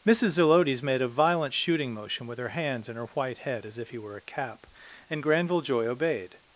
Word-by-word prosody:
Missus 225 -2 +5
Zelotes 160 -5 +5
made 130 -2 +1
a - - +1
violent 150 +2 +2
shooting 150 -7 +2
motion 105 +3 -5
with 120 +1 -10
her 120 -1 -4
hands 135 -9 -3
and 115 - -9
her 120 - -6
white 130 -3 -4
head 120 -7 -5
as 105 +2 -10
if 115 -1 -9
he 120 - -9
were 105 -2 -11
a - - -14
cap, - - -8 0.5
and 155 -1 -3
Granville 170 +3 +2
Joy 115 -6 0
obeyed. 125 - -2
135 Hz, 220 wpm, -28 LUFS, 120-160 Hz, 0.5 s, Missus